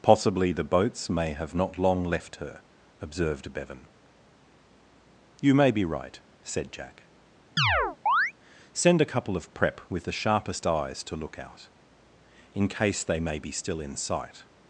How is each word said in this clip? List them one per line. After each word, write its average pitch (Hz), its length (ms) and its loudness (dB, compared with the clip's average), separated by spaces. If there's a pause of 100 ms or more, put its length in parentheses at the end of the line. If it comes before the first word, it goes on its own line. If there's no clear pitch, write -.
"Possibly 92 500 6
the 87 120 -2
boats 92 460 0
may 82 240 0
have 76 200 -8
not 90 240 -2
long 92 260 2
left 85 340 -4
her," - 260 -12 (400)
observed 78 500 -4
Bevan. 69 360 -12 (1500)
"You 139 120 6
may 139 180 6
be 107 120 0
right," 67 360 -6 (220)
said 69 300 -6
Jack. - 340 -16 (1700)
"Send 175 280 4
a - 100 2
couple 104 260 -2
of - 160 -8
prep - 380 0
with 90 160 -4
the 90 80 -4
sharpest 101 540 -2
eyes 73 380 -2
to - 120 -8
look 78 240 -10
out, - 300 -18 (840)
in 101 140 0
case 101 340 0
they 82 160 0
may 78 220 -4
be 76 100 -8
still 80 300 -6
in 71 160 -10
sight." - 480 -6 (260)